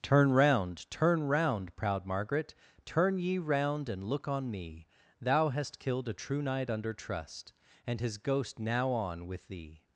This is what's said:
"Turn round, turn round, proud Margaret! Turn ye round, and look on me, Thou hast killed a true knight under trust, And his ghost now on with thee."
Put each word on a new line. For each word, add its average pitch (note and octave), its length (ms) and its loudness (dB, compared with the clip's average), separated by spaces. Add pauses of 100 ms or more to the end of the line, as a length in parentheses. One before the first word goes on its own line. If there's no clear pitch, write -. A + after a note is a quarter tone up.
"Turn C#3 300 6
round, B2+ 580 4
turn D#3+ 380 2
round, C#3 480 0
proud G2 320 -2
Margaret! G#2+ 480 -2 (300)
Turn F#3+ 340 2
ye F3+ 180 0
round, D3 500 0
and F#2+ 160 -4
look B2 240 -2
on C3+ 220 -2
me, E2 380 -8 (340)
Thou D3 280 2
hast C3+ 280 -4
killed B2+ 320 -2
a A2 40 -4
true C#3+ 280 -4
knight C3 300 -2
under A2 240 -2
trust, - 580 -8 (320)
And A#2+ 140 -4
his A2 180 -2
ghost C#3 400 -2
now A#2 320 0
on F2+ 380 -2
with F2+ 200 -8
thee." D#2+ 360 -12 (120)